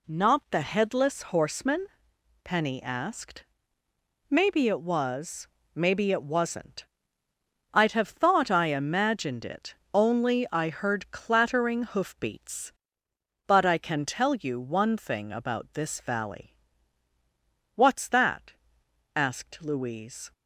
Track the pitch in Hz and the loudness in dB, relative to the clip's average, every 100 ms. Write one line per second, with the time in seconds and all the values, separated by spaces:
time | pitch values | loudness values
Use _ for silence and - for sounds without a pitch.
0 | - 160 202 285 _ 160 143 202 220 254 | -6 0 4 2 _ -2 0 0 2 2
1 | 277 - - 170 151 - 262 311 392 _ | 0 -2 -2 2 2 0 -2 -2 -4 _
2 | _ _ _ _ - 175 151 131 123 123 | _ _ _ _ -4 -2 -2 -4 -6 -4
3 | 160 - - - _ _ _ _ _ _ | -6 -8 -16 -20 _ _ _ _ _ _
4 | _ _ _ 285 381 320 240 190 170 165 | _ _ _ 2 2 2 0 0 -2 -2
5 | 131 127 170 - - _ _ 147 175 196 | 0 -4 -8 -14 -18 _ _ 0 0 2
6 | 202 180 147 165 165 - - - - _ | 0 -2 0 -2 -2 -6 -14 -20 -20 _
7 | _ _ _ _ _ _ _ 208 214 226 | _ _ _ _ _ _ _ 2 4 2
8 | 208 - 330 370 262 180 165 139 143 180 | -2 2 4 4 4 2 2 0 0 0
9 | 214 226 151 120 101 - - - _ 196 | 0 0 -4 -6 -10 -12 -16 -20 _ 4
10 | 220 240 240 247 247 165 160 - 202 202 | 4 4 2 0 0 -2 -2 -2 -2 -2
11 | - - - 226 233 254 240 233 240 202 | -6 -16 0 2 4 2 0 -2 -2 -4
12 | 180 - 110 - - - - _ _ _ | -4 -6 -8 -8 -14 -12 -12 _ _ _
13 | _ _ _ _ - 196 180 165 - 151 | _ _ _ _ 4 6 6 2 0 -4
14 | 143 - 269 262 135 123 127 175 220 220 | -2 0 0 0 -4 -6 -2 0 0 -2
15 | - 113 104 104 127 110 - - 151 - | -4 -6 -4 -8 -4 -6 -6 -8 -8 -6
16 | - 117 107 92 - _ _ _ _ _ | -4 -4 -4 -10 -16 _ _ _ _ _
17 | _ _ _ _ _ _ _ - 262 - | _ _ _ _ _ _ _ 4 4 4
18 | - 247 233 - - _ _ _ _ _ | 0 2 2 -2 -16 _ _ _ _ _
19 | _ 151 139 - - - 156 143 123 113 | _ -2 -2 -4 -16 -12 -6 -4 -4 -8
20 | 110 - - _ | -12 -16 -18 _